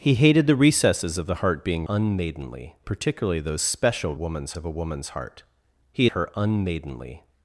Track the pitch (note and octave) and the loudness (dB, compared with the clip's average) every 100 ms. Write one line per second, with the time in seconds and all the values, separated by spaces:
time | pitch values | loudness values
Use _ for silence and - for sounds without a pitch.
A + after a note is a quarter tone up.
0 | C#3+ A#2+ D3+ D3+ D3 C3+ D3 - A2 E2+ | 2 6 6 6 4 6 4 6 2 2
1 | F2 E2 E2 F2 F#2+ D2+ F#2+ E2 D#2+ G#2 | -2 -4 -4 0 0 0 -2 -2 -2 0
2 | G#2+ G2 E2+ D2 C2 B1 B1 _ - G2+ | 0 0 -4 -6 -12 -12 -16 _ -10 -4
3 | - - G#2 E2 D#2 D#2 - - B2 - | -4 -2 -2 0 -2 -4 -4 0 0 0
4 | E2 D2 E2 D#2+ C#2 E2+ E2 D#2 E2 D2 | -6 -4 -6 -6 -8 -8 -8 -6 -6 -6
5 | C2+ - B1 - _ _ _ _ _ - | -8 -10 -12 -16 _ _ _ _ _ 2
6 | A#2+ F#2 E2 - G#2 G#2+ F#2 E2 D2 B1+ | 2 2 -4 -2 0 0 0 -4 -6 -12
7 | B1 D#2 _ _ | -14 -16 _ _